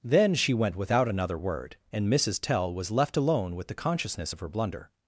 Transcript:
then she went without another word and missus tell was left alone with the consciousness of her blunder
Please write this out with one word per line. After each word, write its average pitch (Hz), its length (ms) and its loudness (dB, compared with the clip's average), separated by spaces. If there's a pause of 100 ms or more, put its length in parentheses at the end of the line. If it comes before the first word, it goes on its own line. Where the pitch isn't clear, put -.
then 180 300 4
she 139 220 2
went 110 200 2
without 117 320 2
another 92 300 0
word 80 380 -4 (160)
and 104 180 0
missus 110 300 2
tell 92 340 0
was 90 160 -4
left 123 280 0
alone 135 380 2
with 87 120 -6
the 107 80 -8
consciousness - 580 -4
of - 80 -10
her 85 100 -8
blunder 107 420 -4 (160)